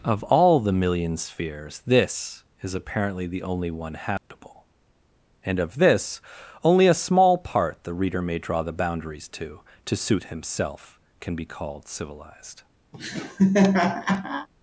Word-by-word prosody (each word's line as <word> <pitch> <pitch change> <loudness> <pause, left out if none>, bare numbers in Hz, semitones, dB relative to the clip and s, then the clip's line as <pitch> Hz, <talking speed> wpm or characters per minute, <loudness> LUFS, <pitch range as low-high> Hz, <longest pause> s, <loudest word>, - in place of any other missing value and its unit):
Of 110 -2 -1
all 175 -3 +6
the 100 -4 0
million 90 -3 0
spheres 80 -2 -8
this 125 0 +1 0.2
is 95 -1 -6
apparently 95 -1 -4
the 90 +1 -7
only 90 -2 -4
one 80 -1 -9
habitable - - -9 0.8
and 95 -1 -2
of 85 -2 -4
this - - +4 0.4
only 185 +4 +7
a 170 - +7
small 185 +1 +5
part 180 - -2
the 85 - -8
reader 90 0 -2
may 85 -1 -3
draw 80 0 -3
the 85 0 -7
boundaries 80 -3 -5
to - - -12 0.2
to - - -1
suit - - -1
himself 80 -1 -7 0.2
can 85 - -7
be 80 0 -8
called 70 -2 -11
civilized. 75 0 -13
90 Hz, 135 wpm, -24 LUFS, 80-100 Hz, 0.8 s, only